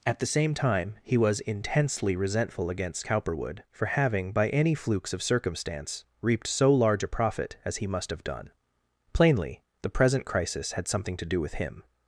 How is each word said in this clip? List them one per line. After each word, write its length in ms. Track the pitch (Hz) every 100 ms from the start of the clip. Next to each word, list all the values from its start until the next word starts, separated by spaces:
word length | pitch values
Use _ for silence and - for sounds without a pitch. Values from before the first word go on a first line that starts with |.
At 140 | - -
the 60 |
same 280 | 123 151 156
time 420 | 151 135 98 92 107
he 140 | - 123
was 240 | 107 104
intensely 720 | - 104 - 151 147 - 101
resentful 540 | 92 98 107 117 - 87
against 360 | 92 90 -
Cowperwood 600 | - 107 - 80 62 92 -
for 160 | - 107
having 440 | - 135 104 92
by 180 | 107 107
any 240 | 139 160
flukes 400 | 151 - 98 -
of 80 | 92
circumstance 840 | - 123 92 85 - 78 - - _ _
reaped 260 | 113 113 -
so 260 | - 135
large 300 | 139 110 101
a 40 | 92
profit 480 | - 113 - - -
as 120 | - -
he 100 | 98
must 240 | 92 -
have 120 | 82
done. 280 | - 62 - _ _ _ _ _ _
Plainly, 480 | - 165 123 69 - _ _
the 80 | -
present 360 | - 131 135
crisis 480 | - 98 85 - -
had 140 | - 87
something 300 | 101 98 87
to 80 |
do 160 | 82 90
with 140 | 76
him. 280 | - 82 - - _